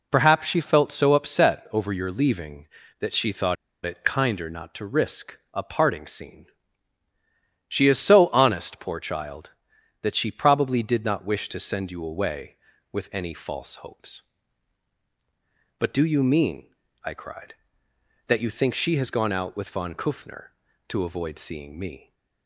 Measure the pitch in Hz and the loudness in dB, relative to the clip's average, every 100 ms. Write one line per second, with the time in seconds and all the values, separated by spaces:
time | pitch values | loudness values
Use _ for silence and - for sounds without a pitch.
0 | _ 139 147 156 - 175 - 151 147 - | _ 4 6 4 2 -2 4 4 4 2
1 | 143 143 - - 143 - - 107 101 95 | 4 4 2 4 4 2 -2 -2 -2 -4
2 | 92 95 143 92 76 73 71 - - _ | -4 0 0 0 -6 -14 -18 -20 -20 _
3 | 101 - 107 - 92 87 _ _ 87 - | -4 -2 -2 0 -2 -2 _ _ -10 -4
4 | - 139 131 95 80 82 82 - 101 139 | -2 0 0 -2 -6 -8 -12 -12 -4 -2
5 | - - - - _ 98 - - 156 82 | -2 -4 -8 -20 _ -10 -6 0 0 0
6 | 78 - 80 - - _ _ _ _ _ | -8 -10 -10 -18 -20 _ _ _ _ _
7 | _ _ _ _ _ _ _ - 139 135 | _ _ _ _ _ _ _ 2 4 4
8 | - 202 175 123 131 87 - - - 82 | 8 8 8 6 4 4 -6 -8 -8 -8
9 | - 80 73 73 - _ _ _ _ _ | -6 -6 -6 -12 -16 _ _ _ _ _
10 | 107 - 110 - 143 143 135 123 107 117 | -2 -2 -4 2 4 4 2 0 0 -2
11 | 110 101 95 104 - 90 - 101 92 87 | 0 -4 -2 -4 -4 -6 -4 -4 -4 -6
12 | 80 82 95 73 67 _ _ _ _ 101 | -6 -2 -2 -4 -12 _ _ _ _ -8
13 | - 98 87 80 - 71 - - - - | -6 -6 -6 -8 -8 -8 -10 -12 -14 -16
14 | - - _ _ _ _ _ _ _ _ | -18 -18 _ _ _ _ _ _ _ _
15 | _ _ _ _ _ _ _ _ 113 135 | _ _ _ _ _ _ _ _ -2 0
16 | 160 147 131 151 120 69 _ _ _ _ | 2 2 4 4 2 -2 _ _ _ _
17 | 80 80 - - - - _ _ _ _ | -12 -10 -12 -14 -18 -20 _ _ _ _
18 | _ _ - 117 117 - 135 - - 151 | _ _ -2 0 0 0 -2 0 0 0
19 | 127 120 110 95 92 - 98 95 87 82 | 0 0 0 0 -4 -8 -6 -6 -6 -4
20 | - 139 - - - _ _ _ _ 110 | -6 -6 -14 -16 -18 _ _ _ _ -4
21 | 87 87 82 78 - 78 71 76 92 67 | -4 -4 -6 -8 -10 -10 -10 -10 -10 -10
22 | _ _ _ _ | _ _ _ _